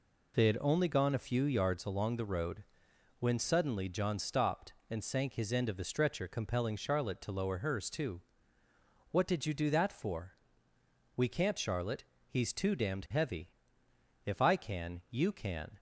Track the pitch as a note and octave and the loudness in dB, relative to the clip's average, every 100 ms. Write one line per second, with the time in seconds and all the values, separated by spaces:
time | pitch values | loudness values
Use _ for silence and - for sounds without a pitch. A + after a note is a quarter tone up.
0 | _ _ _ - A2 G#2+ C#3+ E3 F3+ C#3 | _ _ _ 4 4 6 2 4 4 4
1 | C#3 C#3 - B2 C#3+ A#2+ F#2 F2+ G2+ G2 | 4 2 0 2 2 4 2 2 -2 0
2 | G#2+ A#2 G#2+ F2+ E2+ F2+ - _ _ _ | 0 0 0 0 0 -4 -12 _ _ _
3 | _ _ A#2+ A#2+ - E3+ D#3 G#2 F#2+ G2 | _ _ 0 0 2 2 2 0 -2 -2
4 | G2+ G#2 - C3+ G#2+ - - - _ A2+ | -2 -2 -2 2 2 0 -10 -20 _ -6
5 | - C3 C3+ - G#2 B2 A#2+ F#2+ F#2 - | -2 -2 -2 -4 -2 0 0 -2 -6 0
6 | D3+ - F2+ - G#2+ B2 A#2 G#2+ - D3 | 0 0 -6 -6 -2 0 0 -4 -2 -2
7 | A#2+ F#2 - G2 F#2+ F#2 C3+ A#2+ - - | -2 -4 -6 -2 -2 -2 -2 -4 -4 -6
8 | C#3 F2 _ _ _ _ _ _ _ _ | -6 -6 _ _ _ _ _ _ _ _
9 | _ F3 F3+ E3+ D3+ C#3+ D3+ D3+ G3 - | _ 0 2 -2 -2 0 2 2 0 -2
10 | G#2+ E2 F#2 _ _ _ _ _ _ _ | -4 -4 -8 _ _ _ _ _ _ _
11 | _ - B2 - F#3+ - - F2+ F2+ C3 | _ -2 0 2 0 0 -2 -2 -2 -6
12 | - _ _ B2+ A#2 - G3+ F3 G#2 F#2+ | -10 _ _ -2 -2 0 0 2 0 -2
13 | - C#3 D3 E2+ E2+ _ _ _ _ _ | -2 -2 0 -4 -8 _ _ _ _ _
14 | _ _ - G2 C#3 F#3+ - F#2 E2+ F2 | _ _ -6 2 4 4 -2 -4 -4 -8
15 | _ A2+ F#3 - G2+ E2 D2+ - | _ 0 0 0 -4 -4 -8 -12